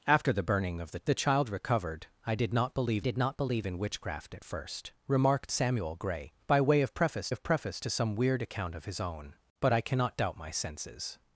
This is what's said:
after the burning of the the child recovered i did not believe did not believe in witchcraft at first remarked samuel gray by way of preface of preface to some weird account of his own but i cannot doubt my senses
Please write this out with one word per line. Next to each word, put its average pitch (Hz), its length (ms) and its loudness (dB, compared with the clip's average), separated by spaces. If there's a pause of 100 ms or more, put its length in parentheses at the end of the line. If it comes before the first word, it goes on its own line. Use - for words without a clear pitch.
after 147 260 6
the 98 80 2
burning 90 400 0
of 85 100 -8
the 104 140 -6
the 143 80 4
child 139 340 2
recovered 92 600 -2 (180)
i 113 80 0
did 107 180 0
not 120 220 0
believe 117 320 0
did 107 160 -2
not 127 200 0
believe 120 300 0
in 87 100 -2
witchcraft 90 580 -6
at - 80 -14
first - 500 -8 (140)
remarked 135 440 2
samuel 110 460 0
gray 82 360 -4 (140)
by 143 140 6
way 147 200 6
of 135 140 0
preface - 360 -2
of - 140 -4
preface 143 380 0
to - 80 -4
some 110 260 0
weird 127 260 2
account 95 320 -4
of 85 120 -8
his 92 140 -6
own 78 360 -6 (260)
but 131 100 4
i 117 100 4
cannot 127 360 0
doubt 95 200 -2
my 78 140 -10
senses - 680 -8 (160)